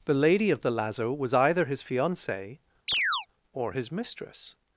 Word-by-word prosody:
The 150 Hz, -, +2 dB
lady 180 Hz, +9 st, +4 dB
of -, -, 0 dB
the -, -, -1 dB
lazo 110 Hz, +1 st, -3 dB
was 135 Hz, -3 st, -5 dB
either 145 Hz, +7 st, +4 dB
his 140 Hz, -2 st, -5 dB
fiancee, 130 Hz, -, -4 dB, 1.0 s
or -, -, -5 dB
his 130 Hz, +1 st, -6 dB
mistress! 230 Hz, +7 st, -9 dB
135 Hz, 150 wpm, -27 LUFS, 120-170 Hz, 1.0 s, lady